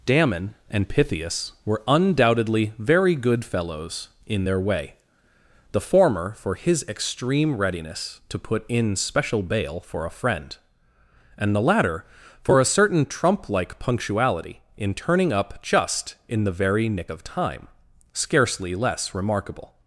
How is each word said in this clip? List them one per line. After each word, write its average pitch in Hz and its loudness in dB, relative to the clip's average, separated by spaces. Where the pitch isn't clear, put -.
DAMON 117 2
and 101 0
Pythias - -2
were 107 -2
undoubtedly 117 4
very 170 4
good 120 0
fellows 85 -6
in 98 -2
their 95 0
way: 92 -2
the 123 0
former 113 4
for 98 -4
his 170 -2
extreme 135 -2
readiness 87 -6
to 104 -6
put 110 -4
in 117 0
special - 0
bail 85 -2
for 82 -6
a 82 -8
friend: 78 -4
and 104 0
the 104 2
latter 117 0
for 131 6
a 127 2
certain 180 4
trump - -2
like 92 -2
punctuality 107 -2
in 98 -2
turning 175 0
up - -2
just - -2
in 107 0
the 90 -2
very 101 2
nick 95 -4
of 92 -10
time, 127 -6
scarcely 98 0
less 101 -4
remarkable. 98 -4